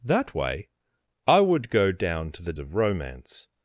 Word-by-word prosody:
That 225 - 0
way - - -4 0.6
I - - +8
would 165 -11 +2
go 95 -1 +3
down 80 -3 -4
to 90 - -13
the 85 -2 -6
of 70 +4 -11
romance. 85 - -3
90 Hz, 165 wpm, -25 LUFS, 80-120 Hz, 0.6 s, I